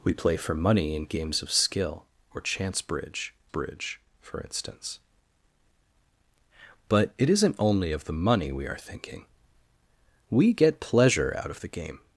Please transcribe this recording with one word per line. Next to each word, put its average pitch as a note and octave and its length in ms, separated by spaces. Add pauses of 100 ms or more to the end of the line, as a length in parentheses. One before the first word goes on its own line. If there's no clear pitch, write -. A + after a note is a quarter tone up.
We F#2+ 100
play E2 240
for - 180
money D#2+ 400
in D#2 100
games D#2+ 360
of - 100
skill - 540 (280)
or - 80
chance - 400
bridge - 520 (120)
bridge, - 540 (200)
for - 220
instance. - 580 (1900)
But G#2 300
it C#3 120
isn't G3+ 280
only G2+ 340
of D2+ 140
the - 60
money E2+ 400
we C#2 140
are - 120
thinking. - 480 (1040)
We F3 240
get D#3 260
pleasure A#2 580
out - 120
of - 120
the - 60
game. D#2 320 (160)